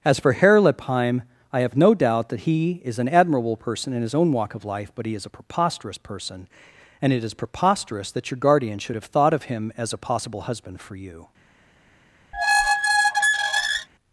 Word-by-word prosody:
As 140 Hz, -3 st, +3 dB
for 140 Hz, -3 st, +3 dB
Herr 205 Hz, +7 st, +7 dB
Lippheim, 125 Hz, -7 st, +1 dB, 0.3 s
I 130 Hz, -, 0 dB
have 125 Hz, +1 st, -2 dB
no 190 Hz, +9 st, +7 dB
doubt 115 Hz, -, 0 dB
that 120 Hz, -, -7 dB
he 165 Hz, +2 st, -1 dB
is 125 Hz, -4 st, -8 dB
an 125 Hz, -1 st, -1 dB
admirable 135 Hz, -9 st, +3 dB
person 115 Hz, +4 st, -6 dB
in 120 Hz, -, -4 dB
his 115 Hz, +3 st, -5 dB
own 165 Hz, +1 st, +3 dB
walk 115 Hz, -4 st, -3 dB
of 110 Hz, -2 st, -13 dB
life, 100 Hz, 0 st, -8 dB
but 120 Hz, -, -9 dB
he 110 Hz, -, -5 dB
is 105 Hz, -1 st, -10 dB
a -, -, -15 dB
preposterous 170 Hz, -, -5 dB
person, 95 Hz, -1 st, -12 dB, 0.5 s
and 135 Hz, -, +2 dB
it 125 Hz, -3 st, 0 dB
is 110 Hz, -1 st, -7 dB
preposterous 120 Hz, -, -2 dB
that 125 Hz, +2 st, -7 dB
your 135 Hz, -, -6 dB
guardian 125 Hz, -7 st, +2 dB
should 120 Hz, +3 st, -8 dB
have 110 Hz, -, -10 dB
thought 150 Hz, +2 st, +3 dB
of 155 Hz, -, -3 dB
him 115 Hz, -3 st, -7 dB
as 115 Hz, -2 st, -5 dB
a -, -, -8 dB
possible -, -, -6 dB
husband 90 Hz, 0 st, -10 dB
for 105 Hz, -, -17 dB
you." 95 Hz, -3 st, -17 dB
120 Hz, 185 wpm, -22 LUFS, 110-150 Hz, 0.5 s, Herr